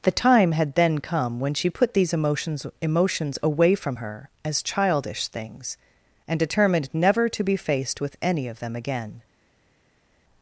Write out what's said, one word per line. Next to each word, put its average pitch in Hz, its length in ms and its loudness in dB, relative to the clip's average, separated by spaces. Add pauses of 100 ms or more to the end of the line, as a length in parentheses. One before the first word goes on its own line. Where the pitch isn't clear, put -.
The 190 80 4
time 214 420 6
had 151 200 0
then 165 240 4
come 123 420 -2
when 139 140 -2
she 180 160 0
put 226 240 2
these 185 180 2
emotions 151 540 -2 (160)
emotions 160 640 0
away 165 320 4
from 131 220 -6
her 110 340 -10 (160)
as 156 160 -4
childish - 680 -2
things, 113 480 -12 (500)
and 156 140 -2
determined 170 540 2
never 202 340 2
to 220 160 -4
be 190 140 0
faced 135 420 -4
with 143 220 -6
any 156 260 -2
of 113 120 -12
them 117 160 -6
again. 120 440 -6 (1200)